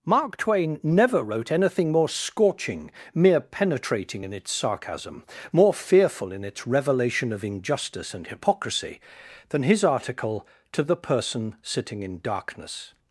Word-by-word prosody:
Mark - - +2
Twain 175 -9 0
never 205 +11 +4
wrote 110 +4 -5
anything 180 0 +2
more 160 -1 +4
scorching, 180 - 0 0.2
mere 180 +2 +6
penetrating 120 - -3
in 95 +1 -10
its 95 -2 -6
sarcasm, - - -5 0.3
more 195 +3 +7
fearful 185 - +3
in 100 +1 -10
its 100 - -10
revelation 125 -2 +1
of 105 - -8
injustice 100 -3 -5
and - - -11
hypocrisy, - - -2 0.5
than 150 -2 -1
his 210 +7 +4
article 110 - -1 0.2
"To 155 - -1
the 175 - +2
Person 120 -8 -3
Sitting 105 -3 -5
in 95 -2 -9
Darkness." - - -8
140 Hz, 135 wpm, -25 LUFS, 105-180 Hz, 0.5 s, more